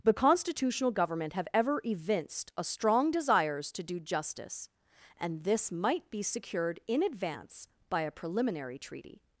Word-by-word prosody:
The 220 Hz, -, +8 dB
constitutional 270 Hz, -, +4 dB
Government 165 Hz, -7 st, -1 dB
have 185 Hz, -3 st, -3 dB
ever 230 Hz, +7 st, +4 dB
evinced 210 Hz, -2 st, -2 dB
a -, -, -2 dB
strong 240 Hz, +8 st, +3 dB
desires 155 Hz, -, +3 dB
to 185 Hz, -, -6 dB
do 180 Hz, +1 st, -6 dB
justice, 155 Hz, -, -5 dB, 0.5 s
and 165 Hz, -2 st, -5 dB
this 215 Hz, +3 st, +1 dB
might 220 Hz, -, 0 dB
be 210 Hz, -2 st, -5 dB
secured 170 Hz, -6 st, -2 dB
in 250 Hz, +9 st, +2 dB
advance 405 Hz, -, -5 dB, 0.2 s
by -, -, 0 dB
a 155 Hz, -, -2 dB
preliminary 165 Hz, -, -3 dB
treaty. -, -, -13 dB
205 Hz, 145 wpm, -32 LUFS, 165-245 Hz, 0.5 s, The